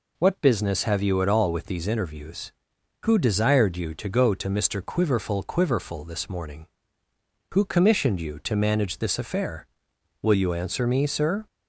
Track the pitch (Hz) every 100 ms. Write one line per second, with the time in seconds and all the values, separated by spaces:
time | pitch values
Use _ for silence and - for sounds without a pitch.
0 | _ _ 185 - 143 107 101 95 - 101
1 | 98 95 92 110 92 85 - 90 85 113
2 | 87 76 73 - - _ _ _ _ _
3 | - 220 127 92 113 139 104 87 82 82
4 | 98 110 123 95 98 101 - 101 - -
5 | 175 120 - 101 - - 175 110 - 80
6 | 82 82 - 90 78 73 80 _ _ _
7 | _ _ _ _ _ 190 202 175 185 202
8 | 127 92 80 76 - 104 107 107 101 -
9 | 107 - 120 196 156 80 - _ _ _
10 | _ _ 107 101 92 85 90 - 120 131
11 | 147 - 151 202 - _